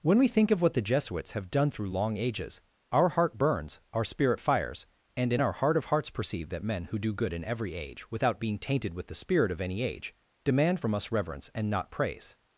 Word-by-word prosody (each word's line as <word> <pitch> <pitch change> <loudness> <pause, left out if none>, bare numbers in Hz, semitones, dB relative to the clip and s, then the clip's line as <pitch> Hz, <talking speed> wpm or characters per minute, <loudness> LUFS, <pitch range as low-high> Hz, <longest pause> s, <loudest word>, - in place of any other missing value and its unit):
When 175 +7 +6
we 265 +1 +8
think 220 -3 +4
of 205 -5 +3
what 170 - +5
the 125 - +2
Jesuits 130 +7 0
have 95 -5 -6
done 140 +1 +4
through 105 -8 -6
long 105 +3 -1
ages, 115 +1 -3 0.3
our 170 +8 +6
heart 170 0 +2
burns, 135 - 0
our - - +1
spirit - - +2
fires, - - 0 0.3
and 125 -1 0
in 120 - +3
our - - +3
heart 150 +4 +2
of 155 - 0
hearts 150 0 +1
perceive 85 -7 -3
that 85 +1 -6
men 105 -5 -3
who 110 - -4
do 110 +1 -2
good 95 -3 -2
in 85 0 -5
every 110 -5 -4
age, - - -9
without - - +1
being 110 -2 -2
tainted 130 -3 -2
with 90 - -8
the - - 0
spirit 160 - +3
of 90 - -5
any 95 +6 -3
age, 125 - -5 0.3
demand 150 +7 +3
from 115 -10 -1
us 105 - -2
reverence - - -3
and 110 -1 -2
not 95 -4 -2
praise. - - -3
115 Hz, 235 wpm, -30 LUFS, 100-150 Hz, 0.3 s, we